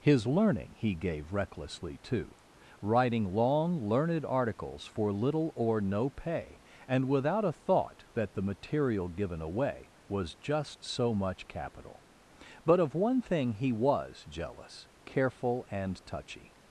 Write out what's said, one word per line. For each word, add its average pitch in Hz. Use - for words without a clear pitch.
His 139
learning 139
he 104
gave 80
recklessly, 87
too, -
writing 117
long, 139
learned 143
articles 101
for 104
little 147
or 113
no 101
pay, -
and 131
without 143
a 165
thought -
that 107
the 104
material 101
given 85
away 82
was 98
just -
so 120
much 95
capital. -
But 170
of 156
one 233
thing 135
he 123
was 107
jealous, -
careful 127
and 95
touchy. -